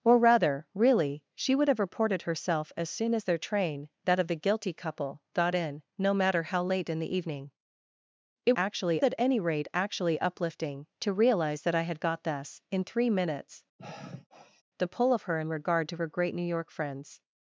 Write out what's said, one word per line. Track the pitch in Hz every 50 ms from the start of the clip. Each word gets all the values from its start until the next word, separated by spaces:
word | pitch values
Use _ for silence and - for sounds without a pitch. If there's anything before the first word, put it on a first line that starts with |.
| _
Or | 233 240
rather, | 233 233 233 240 226 185 151 139 139 156 _ _
really, | 190 220 262 262 202 151 143 143 151 _ _ _
she | - - - 269
would | 269 294
have | 285 254 214
reported | 202 180 - - 226 214 202 175 -
herself | 170 165 - - - 165 156 156 - -
as | - 170 -
soon | - - 226 233 233
as | 220 -
their | - 175
train, | 165 - - 214 202 190 165 147 143 143 - _ _ _
that | - 180
of | 185 175
the | 165 175
"guilty | 156 - 196 214 220 - 196 165
couple," | - - 165 - - 143 135 143 147 _ _ _
got | 185 170 175 175
in; | 180 170 151 139 147 _ _ _
no | - 190 196
matter | 202 196 190 190 185 170
how | 160 - 185 180 180
late | 180 185 190 175 -
in | 160
the | 160 160 - -
evening. | 185 170 165 147 139 139 143 _ _ _ _ _ _ _ _ _ _ _ _ _ _ _ _ _ _ _
It | 240 254
actually | 170 185 202 - - 196 175 165 156
at | 285 240 -
any | - 240 262 269 226
rate | 170 170 156 151 147 - -
actually | 175 190 208 - - 185 170 165 -
uplifting | - 180 - - 180 165 - - 160 147 139 139 151 _ _ _
to | - 208 190
realize | 190 226 254 226 175 160 151 151 147
that | - 175 170
I | 165 165
had | 170 165 156
got | - 170 165 - -
thus, | 165 147 139 147 - - - _ _
in | - 190 185
three | - - 233 247 240
minutes, | 214 185 180 170 147 139 - _ - - _ _ _ _ - - 147 - - - - - - _ - - - _ _ _ _ _ _ -
the | 180
pull | 175 - - 240 262 254
of | 214 -
her | - 165 160
in | 156 160
regard | 160 151 147 - 170 165 160 156
to | 175
her | 165 170
great | 156 - 180 175 175 -
New | 175 175 175
York | 170 165 165 _
friends. | - - 156 143 139 139 139 - - _ _ _ _ _